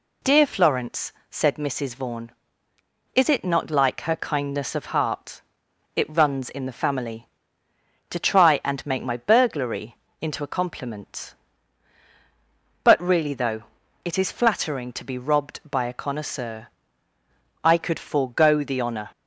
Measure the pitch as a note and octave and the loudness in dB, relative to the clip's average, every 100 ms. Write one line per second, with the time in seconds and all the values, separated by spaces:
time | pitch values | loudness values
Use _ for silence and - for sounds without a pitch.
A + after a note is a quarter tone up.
0 | _ _ - D4 D4 - E3+ B2+ B2 - | _ _ 2 4 4 4 2 4 -4 -8
1 | - _ _ - D3+ D3 D3 - C3+ A#2+ | -10 _ _ 0 0 0 -6 -4 -6 -4
2 | B2+ A#2 A#2 _ _ _ _ _ _ _ | -6 -6 -10 _ _ _ _ _ _ _
3 | _ - C4 D4 F3+ E3+ - D3 C3+ - | _ 0 0 -2 0 -2 0 0 0 -2
4 | - D#3+ - D3 C#3+ C#3+ C3+ D3+ - D#3 | -6 -6 -2 -4 -2 -4 -4 -6 -4 -2
5 | A#2+ A2 - - _ _ _ _ _ - | -2 -4 -10 -20 _ _ _ _ _ -4
6 | - D#3 D3+ C3+ C3 C#3 C3 - D3+ C3+ | -2 2 2 2 -6 -6 -8 -2 -2 -2
7 | A#2+ A2+ _ _ _ _ _ _ _ _ | -6 -10 _ _ _ _ _ _ _ _
8 | _ E3+ - G3 E3+ D3 - C#3 D3 C3+ | _ -4 2 6 6 6 0 -4 -4 -4
9 | C3 A#2+ - A#3 B3+ D3+ B2 G#2 A#2 _ | -4 -4 4 4 4 0 -2 -4 -6 _
10 | _ _ D#3+ - D3 - F3+ - B2 G#2+ | _ _ -6 -6 -6 -2 -4 -4 -8 -8
11 | - - - _ _ _ _ _ _ _ | -12 -14 -16 _ _ _ _ _ _ _
12 | _ _ _ _ _ _ _ _ - - | _ _ _ _ _ _ _ _ 6 6
13 | F3 F3+ D3+ C3 A#2+ A2 - _ _ _ | 4 0 0 -2 -2 -2 -10 _ _ _
14 | F3 F#3+ F#3+ - A#3 F#3+ - C#3 B2 - | -6 -2 -4 0 0 0 -6 -6 -8 -10
15 | B2 B2 B2+ D3 C#3+ - - C3+ B2 - | -8 -8 0 0 0 -16 -4 -4 -2 -4
16 | D3 C#3+ D3+ - A#2+ A2 A2 _ _ _ | -6 -6 -6 -8 -8 -10 -14 _ _ _
17 | _ _ _ _ _ _ D#3+ E3+ - E3 | _ _ _ _ _ _ 2 2 2 -6
18 | - D3 C3 A#2+ D#3 D3+ C3+ C3 A#2+ A2+ | -2 -2 -2 4 4 4 0 -2 -2 -4
19 | G#2 _ | -10 _